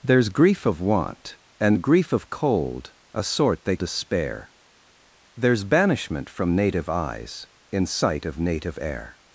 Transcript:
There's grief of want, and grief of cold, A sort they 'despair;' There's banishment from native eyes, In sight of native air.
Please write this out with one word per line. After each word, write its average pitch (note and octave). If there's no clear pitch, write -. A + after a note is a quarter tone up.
There's B2+
grief F3
of F2
want, F#2
and G#2
grief D#3+
of A#2
cold, C#2+
A G#2
sort A2
they F#2+
'despair;' D2+
There's A#2+
banishment C3
from F2
native F2+
eyes, C2
In F#2+
sight E2
of D2+
native E2
air. C2